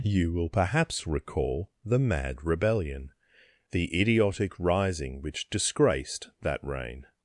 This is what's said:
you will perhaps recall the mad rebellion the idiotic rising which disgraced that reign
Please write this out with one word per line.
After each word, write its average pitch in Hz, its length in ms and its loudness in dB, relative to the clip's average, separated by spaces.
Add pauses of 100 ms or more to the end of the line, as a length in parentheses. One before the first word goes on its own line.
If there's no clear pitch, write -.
you 90 300 4
will 85 160 0
perhaps 107 580 0
recall 71 680 -2 (120)
the 113 140 2
mad 69 440 0
rebellion 82 680 0 (600)
the 87 280 0
idiotic 101 640 2
rising 87 640 0
which 76 260 -8
disgraced - 840 0 (100)
that 71 200 -2
reign 65 440 -8 (200)